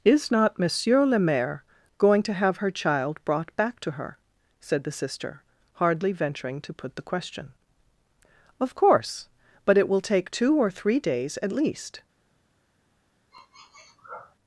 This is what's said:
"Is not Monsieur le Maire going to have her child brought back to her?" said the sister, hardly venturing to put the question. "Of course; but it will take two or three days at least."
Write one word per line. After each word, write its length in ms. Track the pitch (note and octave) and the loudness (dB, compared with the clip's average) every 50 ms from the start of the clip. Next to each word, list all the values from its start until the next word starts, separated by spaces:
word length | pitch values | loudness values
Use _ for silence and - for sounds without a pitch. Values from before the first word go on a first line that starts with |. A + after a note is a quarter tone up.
| _ | _
"Is 300 | G3 F#3+ - - - | 6 4 4 2 0
not 260 | A#3+ A3 A3 A3 - - | 2 2 2 2 2 0
Monsieur 460 | F3+ E3 - - - A3 B3 C4+ C#4+ | -2 -2 -2 -2 0 2 4 4 4
le 160 | C4+ B3 G#3+ | 2 2 2
Maire 420 | F#3 D#3+ D3 B2+ B2 C#3 D3 C#3+ _ _ _ _ _ _ _ _ | 2 2 2 0 -2 -2 -6 -10 _ _ _ _ _ _ _ _
going 240 | G3+ G3+ G#3 G3+ | 4 4 4 4
to 100 | G#3 A3 | 2 -2
have 260 | G#3 F3 G#3 F#3+ F#3 - | -2 0 0 0 0 0
her 120 | G#3 G3 | -4 -6
child 500 | F#3 - - E3 D3 C#3 B2+ C#3+ D3+ - _ | -4 -2 -2 0 0 0 -2 -4 -6 -6 _
brought 280 | - D3+ D3+ E3 - _ - | -2 -2 -2 -2 -6 _ -4
back 220 | G#3+ A#3+ A#3+ _ | -4 -4 -4 _
to 120 | - E3 | -10 -8
her?" 260 | C3+ C#3+ - - - _ _ _ _ _ _ _ _ _ | -8 -8 -12 -12 -14 _ _ _ _ _ _ _ _ _
said 260 | - - D#3+ C#3+ C3+ | -4 -4 -4 -2 -2
the 120 | D3+ C#3+ | -6 -8
sister, 460 | - C#3+ C3 - - - - - - _ _ _ _ _ _ _ | -6 -8 -8 -8 -10 -12 -12 -12 -14 _ _ _ _ _ _ _
hardly 400 | - F3 E3+ E3+ D#3+ F3+ G3 F#3+ | 0 0 0 0 0 -2 -4 -2
venturing 480 | E3+ E3 C#3+ C#3+ - - B2+ C3+ D3 | -2 -4 -4 -4 -8 -10 -10 -10 -10
to 100 | - - | -12 -14
put 240 | D#3+ - - C3 _ | -14 -12 -14 -12 _
the 60 | - | -12
question. 500 | - - F#3 F3+ - - - - - C3 - _ _ _ _ _ _ _ _ _ _ _ _ _ _ _ _ _ _ _ _ _ | -8 -6 -6 -6 -6 -8 -14 -14 -16 -16 -20 _ _ _ _ _ _ _ _ _ _ _ _ _ _ _ _ _ _ _ _ _
"Of 140 | B3+ B3+ - | -6 -6 0
course; 540 | - F#4+ G4+ C4 A#2 A2+ - - - - _ _ _ _ _ _ _ _ | 4 6 6 6 6 2 -4 -12 -14 -16 _ _ _ _ _ _ _ _
but 100 | - G3 | 4 4
it 140 | G3+ F#3+ - | 4 4 4
will 120 | G3 G3 | 0 -2
take 280 | F#3 - G#3+ F#3 F3+ - | 0 2 0 0 0 -2
two 260 | - - A#3 C4 D#4 | -4 0 2 2 4
or 140 | D4+ A#3+ G3 | 2 2 0
three 300 | - - - G3+ A3+ C#4+ | -2 -2 -2 0 0 0
days 360 | - E3+ C3 B2 B2+ D3 - - | 0 0 -2 -2 -2 -6 -6 -6
at 100 | - G3 | -6 -4
least." 500 | G#3+ B3 D#4 A3 - - - - - - _ _ _ _ _ _ _ _ _ _ _ _ _ _ _ _ _ _ _ _ _ _ _ _ _ _ _ - - _ _ - - _ _ C6+ - _ _ _ _ C6+ C6+ - - _ _ _ _ | -2 0 -2 -2 -2 -6 -14 -16 -18 -20 _ _ _ _ _ _ _ _ _ _ _ _ _ _ _ _ _ _ _ _ _ _ _ _ _ _ _ -20 -20 _ _ -20 -20 _ _ -20 -20 _ _ _ _ -18 -18 -18 -18 _ _ _ _